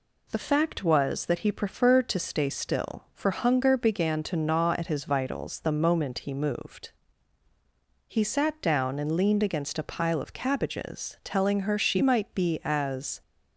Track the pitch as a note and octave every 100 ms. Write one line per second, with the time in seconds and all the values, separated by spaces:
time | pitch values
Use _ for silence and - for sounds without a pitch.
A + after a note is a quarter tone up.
0 | _ _ _ - - C#4+ D#4 - F3+ D3+
1 | C3+ - - F3 G#3 - G3+ - B3 B3+
2 | B3 F3 - - C#3 - - C3+ - -
3 | _ _ G3 - A#3+ B3+ C4 C4 A3+ G#3+
4 | D#3+ D#3 D#3 E3 D#3 D#3+ E3+ - E3 D3
5 | - C#3 C3 C#2+ - - D#3+ D3+ E3 E3+
6 | D3 - - C3+ D3 - - - - _
7 | _ _ _ _ _ _ _ _ _ _
8 | _ A3+ G#3 - D4+ - F3 C#3+ B2+ C#3+
9 | D3 E3 G3+ G#3 G3+ D#3 C#3+ - - -
10 | E3+ D#3+ - - C4 C#4 D#3 - - -
11 | - - - F#3+ G3 G3+ F#3+ G#3 - -
12 | C4 B3 G3+ - F3 D#3+ - D3+ C#3 C3
13 | C#3 - _ _ _